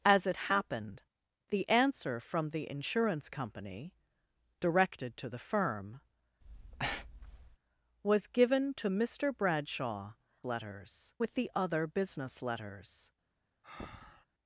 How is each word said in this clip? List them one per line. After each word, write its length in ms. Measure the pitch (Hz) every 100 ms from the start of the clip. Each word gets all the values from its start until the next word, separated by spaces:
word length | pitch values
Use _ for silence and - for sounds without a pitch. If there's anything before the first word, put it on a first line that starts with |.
As 220 | 202 196
it 260 | 190 180 -
happened, 520 | 196 - 117 107 - _ _ _ _ _
the 180 | 202 -
answer 500 | 226 269 - 151 120
from 300 | - 170 156
the 200 | 156 139
Insurance 580 | 143 - 233 226 156 -
Company 640 | - 117 98 98 92 160 _ _ _ _ _ _ _
(directed 560 | 175 170 190 - 123 -
to 120 | 127
the 80 | 117
firm) 640 | - 214 170 107 98 123 _ _ _ _ - - - - - - - - - - - - _ _ _ _
was 240 | 202 208 -
given 480 | 247 240 269 277
to 160 | 269 208
Mister 420 | 190 233 - 285
Bradshaw 800 | 254 196 156 147 - 127 104 101 - _ _
letters 720 | 123 117 107 101 98 - - _
with 160 | 226
the 160 | - 233
other 340 | - 185 160 160
business 540 | 185 190 - 131 -
letters. 680 | 123 113 107 98 - - - _ _ _ _ _ - - - - - - _ _